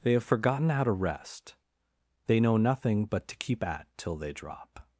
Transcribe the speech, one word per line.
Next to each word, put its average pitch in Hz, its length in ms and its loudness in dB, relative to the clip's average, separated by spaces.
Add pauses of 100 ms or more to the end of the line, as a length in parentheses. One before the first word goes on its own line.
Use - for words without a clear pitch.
They 120 100 4
have 120 100 2
forgotten 131 480 2
how 139 140 0
to 117 80 2
rest. - 640 -4 (680)
They 113 140 4
know 113 180 4
nothing 110 480 2
but 104 260 -4
to - 60 -14
keep - 280 -4
at 80 240 -6 (100)
till 85 180 -6
they 76 160 -8
drop." - 560 -16 (120)